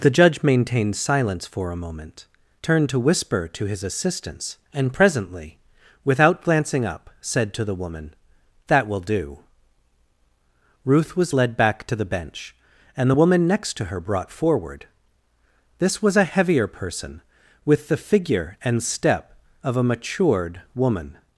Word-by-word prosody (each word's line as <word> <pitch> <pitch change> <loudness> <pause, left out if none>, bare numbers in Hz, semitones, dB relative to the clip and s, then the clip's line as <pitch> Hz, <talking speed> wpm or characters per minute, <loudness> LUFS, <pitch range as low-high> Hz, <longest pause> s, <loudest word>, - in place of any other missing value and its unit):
The 145 - +7
judge 175 0 +6
maintained 125 -7 +2
silence 115 -9 0
for 95 -3 -6
a 85 - -8
moment, 80 -2 -12 0.4
turned 160 -3 +3
to 130 - 0
whisper 130 - +1
to 105 - -7
his 105 -1 -6
assistants, 180 - -5 0.2
and 135 -3 -1
presently, 95 - +1 0.4
without 155 +6 +5
glancing 155 -6 +1
up, - - -9
said 105 -4 -1
to 115 0 -4
the 100 -2 -4
woman: 80 -4 -11 0.5
"That - - +4
will 100 -2 -4
do." 85 -7 -5 1.4
Ruth 145 +5 +3
was 175 -6 0
led 125 -3 +2
back 110 -3 +2
to 120 - -3
the 110 - -3
bench, 90 -6 -8 0.4
and 130 0 +2
the 135 +2 +4
woman 175 +1 +6
next 205 +3 0
to 115 - -4
her 95 -3 -7
brought 90 +1 -4
forward. 140 - -2 0.9
This 190 +4 0
was 205 -1 +3
a 205 -3 +5
heavier 180 - +2
person, 75 -4 -10 0.4
with 150 0 +3
the 155 - +1
figure 140 - -1
and 120 -2 0
step 115 - 0 0.3
of 130 -2 -3
a 125 -1 +2
matured 115 - -1
woman. 110 - -2
120 Hz, 150 wpm, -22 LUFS, 95-155 Hz, 1.4 s, The